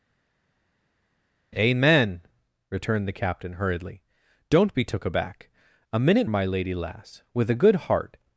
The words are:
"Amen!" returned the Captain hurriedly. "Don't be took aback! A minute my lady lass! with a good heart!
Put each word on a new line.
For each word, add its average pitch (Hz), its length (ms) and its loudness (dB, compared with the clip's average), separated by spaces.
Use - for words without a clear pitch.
"Amen!" 123 680 2
returned 101 340 -2
the 98 60 -6
Captain 90 400 -6
hurriedly. 87 500 -6
"Don't 185 240 4
be 123 100 -2
took - 220 -6
aback! 90 440 -6
A 110 80 0
minute 196 280 2
my 101 200 -2
lady 92 280 -2
lass! - 480 -10
with 117 160 0
a 117 100 0
good 202 160 6
heart! - 400 -2